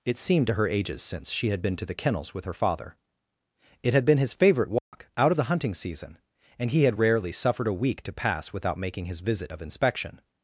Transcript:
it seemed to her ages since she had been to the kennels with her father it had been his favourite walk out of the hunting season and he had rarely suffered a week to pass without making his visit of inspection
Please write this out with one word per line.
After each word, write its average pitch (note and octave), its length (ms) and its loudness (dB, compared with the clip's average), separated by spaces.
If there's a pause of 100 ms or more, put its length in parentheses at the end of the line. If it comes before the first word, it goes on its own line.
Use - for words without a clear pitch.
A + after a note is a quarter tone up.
it B2 140 -2
seemed E3 300 4
to G#2+ 80 0
her G#2 120 2
ages F#2+ 360 -2
since - 280 -4
she - 180 -2
had G2+ 120 -2
been F#2 180 0
to - 80 -6
the F2 100 -6
kennels F#2+ 380 -2
with F#2 120 -8
her F#2 80 -8
father E2+ 420 -2 (880)
it B2 100 2
had C3+ 120 4
been D3 120 6
his C3+ 160 0
favourite D3 380 4
walk - 360 -6 (100)
out C#3 140 4
of E3 80 2
the C3 140 -2
hunting C#3 220 0
season - 460 -8 (400)
and A#2+ 120 -2
he D3+ 120 4
had A2+ 160 4
rarely A2 340 2
suffered A#2+ 340 0
a G#2 60 0
week A2 300 -2
to G2 100 -8
pass F#2 400 -4
without F2+ 260 -4
making F#2 280 -6
his F2 140 -8
visit F#2+ 320 -4
of D#2+ 120 -12
inspection - 580 -4 (220)